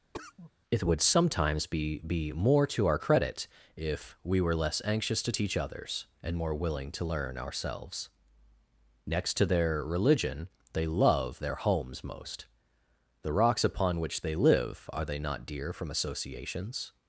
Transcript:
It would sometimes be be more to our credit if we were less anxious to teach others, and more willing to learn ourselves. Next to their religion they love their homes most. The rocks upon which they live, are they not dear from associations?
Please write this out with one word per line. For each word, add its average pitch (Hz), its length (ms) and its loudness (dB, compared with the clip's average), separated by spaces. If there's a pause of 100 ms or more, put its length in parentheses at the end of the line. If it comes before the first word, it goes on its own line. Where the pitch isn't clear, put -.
(720)
It 110 120 2
would 82 180 4
sometimes 78 680 4
be 76 320 -2
be 80 320 -2
more 127 360 4
to 101 200 2
our 76 100 4
credit 90 540 0 (260)
if 78 480 -4
we 92 180 2
were 85 140 2
less 78 300 0
anxious 107 380 0
to 120 100 -2
teach - 260 -2
others, - 480 -6 (180)
and 85 140 -2
more 80 160 0
willing 76 400 -2
to 90 120 -4
learn 69 340 -2
ourselves. - 720 -8 (960)
Next 80 280 -2
to 98 120 4
their 82 360 2
religion 90 680 2 (240)
they 80 140 0
love 80 540 2
their 71 160 -4
homes 76 480 -2
most. - 420 -10 (760)
The 78 120 -2
rocks 113 300 4
upon 90 360 2
which 80 220 -4
they 80 140 -2
live, 80 580 2
are 80 120 -2
they 73 140 -4
not 71 260 -4
dear 73 280 -6
from 80 160 -6
associations? 71 1040 -6 (160)